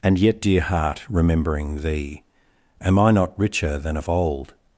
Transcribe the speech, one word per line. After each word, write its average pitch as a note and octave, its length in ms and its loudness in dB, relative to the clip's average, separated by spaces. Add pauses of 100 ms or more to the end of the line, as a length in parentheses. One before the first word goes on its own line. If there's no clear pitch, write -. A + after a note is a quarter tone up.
And F#2+ 140 4
yet, G#2+ 240 2
dear F#2+ 200 2
heart' D#2 480 -2
remembering D#2 720 0
thee, D2+ 420 -6 (560)
Am F#2+ 180 2
I G#2+ 140 4
not F#2+ 260 0
richer E2+ 400 -2
than D#2 200 -4
of D2+ 140 -6
old? D#2+ 460 -2 (240)